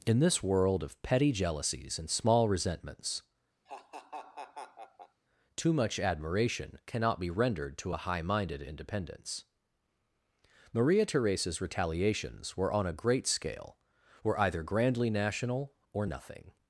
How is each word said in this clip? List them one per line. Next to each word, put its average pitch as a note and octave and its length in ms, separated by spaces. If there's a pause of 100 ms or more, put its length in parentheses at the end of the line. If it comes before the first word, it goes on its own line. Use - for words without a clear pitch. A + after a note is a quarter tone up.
In A#2 100
this E3+ 240
world F#2+ 400
of D2 220
petty C#3 280
jealousies D#2 680
and E2 100
small A#2 400
resentments, E2 720 (2250)
too E3 180
much A#2 240
admiration F2+ 880
cannot A2+ 340
be F2+ 80
rendered E2+ 500
to F2+ 140
a D#2 60
high F2 240
minded E2+ 420
independence. D2+ 800 (1300)
Maria E3+ 320
Theresa's G2 560
retaliations E2+ 960
were F#2 140
on G2+ 160
a E2+ 60
great A#2+ 340
scale, - 520 (460)
were G#2 160
either F2 220
grandly A#2 480
national A#2+ 640 (200)
or G#2 120
nothing. - 480 (180)